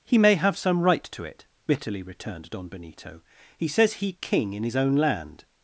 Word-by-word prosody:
"He 245 - +3
may 210 -1 +7
have 195 +3 +1
some 180 -2 0
right 180 -3 +3
to - - -12
it," - - -14 0.2
bitterly 100 -3 -2
returned 90 -2 -12
Don 90 -1 -10
Benito, 85 -2 -16 0.4
"he 165 - -2
says 220 +7 +3
he 200 -3 -5
king 105 - -2
in 105 +2 -6
his 120 +2 -4
own 135 +1 +2
land." 115 - -1
135 Hz, 200 wpm, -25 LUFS, -, 0.4 s, may